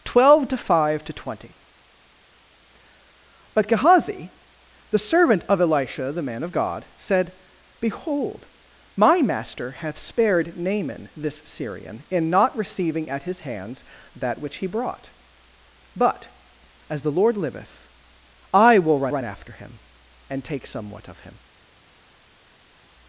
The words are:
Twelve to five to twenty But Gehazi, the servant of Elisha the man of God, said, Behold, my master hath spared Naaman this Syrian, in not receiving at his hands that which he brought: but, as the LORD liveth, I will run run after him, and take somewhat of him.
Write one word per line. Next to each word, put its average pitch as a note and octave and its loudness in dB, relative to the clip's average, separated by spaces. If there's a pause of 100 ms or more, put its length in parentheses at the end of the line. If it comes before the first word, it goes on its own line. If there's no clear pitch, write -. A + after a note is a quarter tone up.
Twelve C#4 6
to C4 -2
five D#3 0
to D#3+ -10
twenty - -12 (2000)
But G#3+ 2
Gehazi, A3+ 2 (580)
the G#3 2
servant D4 2
of F3+ 2
Elisha C#3+ 0
the D#3+ -6
man B2 -6
of F3 -8
God, A2 -2 (120)
said, F#3 -2 (460)
Behold, - -4 (480)
my C#4+ 6
master C3 -4
hath D#3 -8
spared F3 0
Naaman E3+ -4
this D3 -8
Syrian, G#2+ -10
in E3 0
not G3 2
receiving E3 -4
at C#3 -6
his F3+ -8
hands A2 -10 (300)
that B2 -4
which C#3+ -8
he F#3+ -6
brought: G#3+ -6 (840)
but, - 0 (600)
as D3 -6
the D3+ 0
LORD G#3+ 2
liveth, A2 -8 (680)
I A3 8
will D#3 4
run C3+ 0
run C#3 -2
after G#2+ -10
him, G#2+ -18 (500)
and C3+ -6
take C#3 -8
somewhat G#2 -12
of F2+ -18
him. G2 -20 (1700)